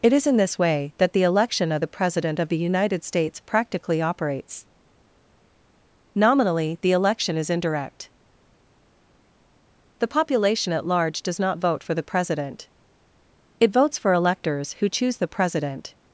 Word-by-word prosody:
It 230 +2 +7
is 285 +1 +4
in 280 -5 +4
this 195 -3 +2
way 150 -5 0
that 185 -2 +3
the 195 - +3
election 185 -1 +2
of 155 +1 -1
the 165 - -2
President 170 -3 -2
of 170 - 0
the 165 - -1
United 185 +2 0
States 160 -3 -2
practically 185 -7 -1
operates. 160 -4 -4 1.5
Nominally, 185 - +3
the 185 0 +3
election 195 -2 +1
is 160 +2 -3
indirect; 160 -5 -4 1.9
the 235 - +1
population 225 - +1
at 165 +1 -3
large 170 -3 0
does 180 0 -5
not 190 -3 -1
vote 170 -3 0
for 165 - -4
the 165 - -3
President; 165 -7 -4 0.9
it 230 -3 +5
votes 290 +4 +3
for 195 -9 +2
electors 170 -5 0
who 205 -2 +1
choose 250 +5 -1
the 175 -3 -4
President. 160 -8 -3
180 Hz, 150 wpm, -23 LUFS, 160-205 Hz, 1.9 s, It